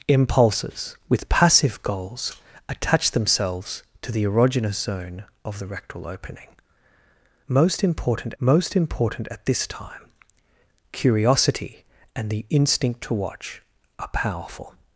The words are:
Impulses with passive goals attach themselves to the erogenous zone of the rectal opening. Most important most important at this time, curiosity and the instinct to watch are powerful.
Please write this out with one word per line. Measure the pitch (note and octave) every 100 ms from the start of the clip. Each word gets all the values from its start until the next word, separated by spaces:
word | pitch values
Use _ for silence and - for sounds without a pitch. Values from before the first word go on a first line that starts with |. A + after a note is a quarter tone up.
| -
Impulses | C3+ C3 - A#2 - - - - - _
with | A2+ -
passive | - E3+ - C3 -
goals | - G2 F#2 A#2+ - - _ - -
attach | - - D#3+ -
themselves | B2 G#2+ - F#2+ F#2 - - _ _
to | -
the | A2+
erogenous | G2+ G#2+ B2+ B2+ G#2+
zone | G2 - F#2+ F2+ F2+ - _
of | - G#2
the | F#2+
rectal | G2 - G2 D#2+
opening. | F#2 - E2+ - _ _ _ _ _ _ _ _ _ -
Most | B2+ F3 -
important | F3+ D#3+ - A2+ A#2 -
most | B2 D#3+ - F#3
important | D#3+ - A2+ - A2
at | - -
this | B2 -
time, | - - - - _ _ _ _ _ _ _ _
curiosity | - C3 G#2+ A2 C3+ - - - - _ _ _
and | - G#2+
the | G#2+ -
instinct | D3 C#3+ - B2 A#2
to | -
watch | A2 F#2+ - - - _ _ _ -
are | -
powerful. | - A2 F2 - - - _ _